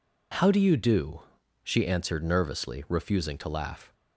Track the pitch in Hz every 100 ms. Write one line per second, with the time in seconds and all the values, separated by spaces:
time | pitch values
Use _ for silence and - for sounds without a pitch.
0 | _ _ _ - 190 202 196 143 117 104
1 | 73 76 - _ _ _ - 120 87 90
2 | - 80 80 90 76 - - 64 - 85
3 | - 98 78 71 80 76 69 - - _
4 | _